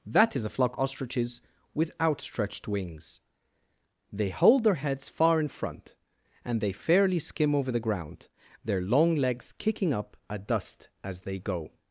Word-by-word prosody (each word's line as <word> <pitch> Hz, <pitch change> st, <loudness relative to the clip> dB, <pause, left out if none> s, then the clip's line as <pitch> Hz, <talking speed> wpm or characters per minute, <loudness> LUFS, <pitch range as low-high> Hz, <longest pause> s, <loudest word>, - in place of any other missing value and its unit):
That 220 Hz, -5 st, +5 dB
is 125 Hz, -5 st, -1 dB
a -, -, -2 dB
flock 125 Hz, 0 st, 0 dB
ostriches 125 Hz, -3 st, -1 dB, 0.3 s
with 160 Hz, +2 st, 0 dB
outstretched 140 Hz, -9 st, -1 dB
wings. 90 Hz, -6 st, -4 dB, 0.9 s
They 100 Hz, -1 st, -1 dB
hold 240 Hz, -, +6 dB
their 215 Hz, -4 st, +5 dB
heads 140 Hz, -2 st, -3 dB
far 165 Hz, 0 st, +4 dB
in 155 Hz, -, +1 dB
front, -, -, -8 dB, 0.5 s
and 115 Hz, -2 st, -1 dB
they 105 Hz, -2 st, +1 dB
fairly 180 Hz, -, +3 dB
skim 150 Hz, -1 st, 0 dB
over 135 Hz, -3 st, +1 dB
the 120 Hz, -, +1 dB
ground, 105 Hz, -9 st, -4 dB, 0.3 s
their 100 Hz, -4 st, 0 dB
long 145 Hz, -, +4 dB
legs 130 Hz, -4 st, -1 dB
kicking 195 Hz, -8 st, 0 dB
up 105 Hz, -2 st, -5 dB
a 105 Hz, -, -3 dB
dust 100 Hz, -, -3 dB
as 95 Hz, -1 st, -7 dB
they 95 Hz, 0 st, -5 dB
go. 85 Hz, -3 st, -4 dB
125 Hz, 160 wpm, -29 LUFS, 105-155 Hz, 0.9 s, hold